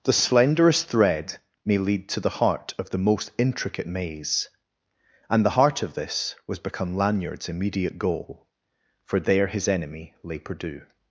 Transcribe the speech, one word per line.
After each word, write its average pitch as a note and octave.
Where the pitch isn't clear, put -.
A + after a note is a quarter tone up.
The B2+
slenderest D3
thread F2+
may G#2
lead F#2+
to -
the G2
heart -
of F#2+
the F#2+
most G2+
intricate B2
maze E2+
and A2
the G#2
heart C#3+
of E2
this -
was F#2
become -
Lanyard's F#2+
immediate F#2
goal, F2
for -
there G2
his G2+
enemy D#2+
lay E2
perdu. E2